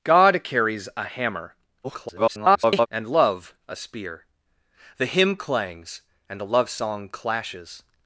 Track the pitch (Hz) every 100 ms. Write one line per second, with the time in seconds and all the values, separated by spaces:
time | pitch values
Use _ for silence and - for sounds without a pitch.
0 | - 170 190 185 - 127 110 107 95 -
1 | 104 127 120 90 85 _ _ _ 135 -
2 | 117 107 113 104 107 294 113 104 117 113
3 | 110 160 123 92 85 _ - 78 - 117
4 | 92 82 _ _ _ _ _ _ - -
5 | 127 175 190 196 - 123 95 82 82 -
6 | _ _ _ 98 101 120 117 - 110 104
7 | 101 - 117 113 110 90 85 - _ _